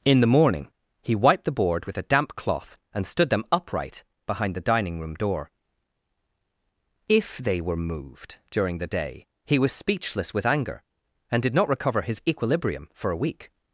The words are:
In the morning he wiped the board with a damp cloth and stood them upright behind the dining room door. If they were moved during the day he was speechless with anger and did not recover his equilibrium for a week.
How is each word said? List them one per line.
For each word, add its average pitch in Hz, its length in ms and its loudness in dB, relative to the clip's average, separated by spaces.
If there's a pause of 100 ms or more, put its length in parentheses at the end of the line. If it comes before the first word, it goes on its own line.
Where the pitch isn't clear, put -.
In 139 160 6
the 120 80 6
morning 117 420 4 (340)
he 120 100 -2
wiped 123 320 4
the 160 60 0
board 90 340 0
with - 140 -10
a 92 60 -6
damp 139 320 0
cloth - 420 -4 (160)
and 101 120 -2
stood 160 240 0
them 110 220 0
upright 95 520 -4 (220)
behind 98 300 -2
the 90 60 -6
dining 98 360 0
room 80 160 -8
door. 87 360 -4 (1600)
If 214 280 4
they 101 220 0
were 85 160 -2
moved 78 640 -8 (120)
during 92 280 0
the 87 100 -4
day 73 380 -6 (180)
he 143 160 2
was 131 140 2
speechless - 600 -4
with 104 120 -2
anger 120 380 -2 (460)
and 120 120 2
did 120 120 0
not 185 140 4
recover 123 340 0
his 110 240 -4
equilibrium 113 680 -2
for - 180 -4
a 85 60 -2
week. - 340 -6 (220)